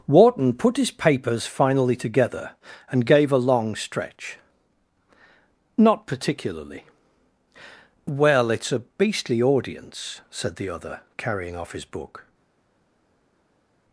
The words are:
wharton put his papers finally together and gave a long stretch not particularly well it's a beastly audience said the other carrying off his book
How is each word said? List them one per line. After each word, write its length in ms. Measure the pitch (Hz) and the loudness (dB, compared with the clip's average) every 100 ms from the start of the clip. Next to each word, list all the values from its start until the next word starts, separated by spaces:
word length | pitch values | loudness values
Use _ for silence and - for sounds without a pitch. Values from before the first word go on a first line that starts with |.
| - | 6
wharton 460 | 147 240 240 131 | 8 8 6 0
put 240 | 120 233 247 | 2 0 0
his 140 | 254 | -4
papers 540 | - 165 135 123 117 | 0 0 2 -2 -4
finally 500 | - - 135 135 127 | -6 0 2 2 0
together 560 | 123 123 131 113 78 - - - - - | 0 0 0 0 -2 -12 -16 -20 -20 -4
and 160 | 131 | -2
gave 260 | 117 147 143 | 4 4 4
a 60 | 135 | 2
long 380 | 123 123 110 | 2 0 0
stretch 640 | 104 - - - _ - - _ _ _ _ _ _ _ _ _ _ _ _ _ - | -8 -8 -8 -8 _ -18 -18 _ _ _ _ _ _ _ _ _ _ _ _ _ 4
not 300 | 220 214 - | 4 4 -4
particularly 760 | 131 - - 110 82 73 73 _ _ _ _ _ _ _ - - - _ _ - | -4 -4 -4 -6 -8 -14 -16 _ _ _ _ _ _ _ -20 -20 -20 _ _ -8
well 420 | 139 147 135 117 | 2 4 4 2
it's 220 | 110 - | -2 -2
a 80 | 123 | -4
beastly 640 | - - 208 - - 117 | -6 -2 -2 -2 -2 0
audience 760 | 123 135 - - 131 - - - _ | 2 0 -2 -14 -16 -16 -16 -16 _
said 240 | - 98 | -8 -8
the 140 | 85 98 | -6 -10
other 320 | 85 82 - _ - | -8 -12 -14 _ -10
carrying 400 | 120 101 87 87 | -6 -6 -8 -10
off 160 | 85 | -10
his 120 | 82 | -12
book 440 | - 85 69 - _ _ _ _ _ _ _ _ _ _ _ _ _ _ _ _ _ | -12 -14 -14 -18 _ _ _ _ _ _ _ _ _ _ _ _ _ _ _ _ _